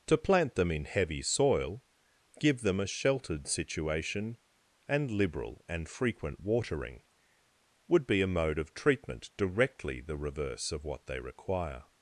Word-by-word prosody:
To 155 - +7
plant 170 -4 +4
them 90 -2 +3
in 75 -2 -3
heavy 75 0 0
soil, - - +3 0.6
give 145 -5 +4
them 95 -2 +2
a 100 - -1
sheltered 90 - 0
situation 85 - -2 0.5
and 145 -1 +1
liberal 100 -5 -2
and 80 -1 -5
frequent 110 - -3
watering, 95 - -2 0.8
would 175 -6 +5
be 100 -4 +4
a - - +3
mode 80 -4 +1
of 80 0 -4
treatment 145 -4 +1
directly 100 - +1
the 75 +5 -7
reverse 75 -1 -4
of - - -6
what - - -8
they 65 - -5
require. 85 -2 -5
95 Hz, 145 wpm, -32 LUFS, 80-120 Hz, 0.8 s, To